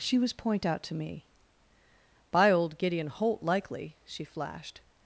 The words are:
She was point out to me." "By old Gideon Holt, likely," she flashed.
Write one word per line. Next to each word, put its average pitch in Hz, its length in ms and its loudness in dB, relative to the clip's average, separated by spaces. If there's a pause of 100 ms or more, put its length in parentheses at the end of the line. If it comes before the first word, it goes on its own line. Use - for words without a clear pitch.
She - 140 2
was 240 160 2
point 214 320 -2
out 160 180 0
to - 120 -8
me." 156 320 -10 (1040)
"By 190 180 6
old 170 300 2
Gideon 170 280 0
Holt, 214 360 -2
likely," 170 600 -2
she - 200 -12
flashed. 156 580 -10 (240)